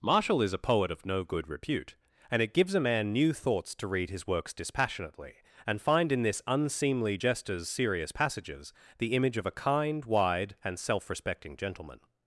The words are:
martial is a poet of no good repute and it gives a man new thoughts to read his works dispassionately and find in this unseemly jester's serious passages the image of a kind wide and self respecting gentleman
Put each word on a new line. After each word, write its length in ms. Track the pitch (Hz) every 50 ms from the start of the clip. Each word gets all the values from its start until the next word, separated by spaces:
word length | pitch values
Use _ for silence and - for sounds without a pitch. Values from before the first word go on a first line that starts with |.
| -
martial 380 | - 165 214 202 - 208 139
is 100 | 110 95
a 60 | 95
poet 320 | - - - 120 104 95 85
of 160 | 82 - -
no 180 | 95 95 95 90
good 240 | - - 82 76
repute 480 | 76 73 73 - - 147 101 - - - _ _ _ _ _ - -
and 100 | 123 113
it 140 | 113 107 -
gives 180 | 175 185 185 196
a 60 | 190
man 340 | 139 120 120 110 107 104 104
new 200 | 123 151 160 147
thoughts 420 | - - 135 113 92 - - -
to 100 | - 104
read 240 | 95 95 92 92 87
his 160 | 98 90 -
works 260 | - 92 85 - -
dispassionately 840 | - - 82 - - - 135 120 - - 92 78 - - 73 65 - _ _ _ _ - -
and 120 | - 107 104
find 320 | - 151 151 165 175 156
in 120 | 139 123 117
this 180 | 107 98 - -
unseemly 720 | - 131 143 151 143 - - 147 139 135 123 113 104 101
jester's 500 | 92 - 123 120 - - - 98 87 85
serious 420 | - - - 127 110 95 87 78
passages 640 | - - - 147 143 - 107 90 - 71 71 73 - _ _ - - - -
the 160 | 120 113 120
image 220 | 127 131 131 113
of 80 | 110 90
a 40 | 95
kind 540 | - - - 139 143 147 151 151 151 151 135
wide 480 | 113 110 104 95 90 87 87 98 101 - _ -
and 140 | 98 90
self 320 | - - - 113 98 - -
respecting 460 | 92 - _ 98 87 _ - 78 73
gentleman 440 | 80 95 98 90 - 82 73 62 58 _ _ _ _ _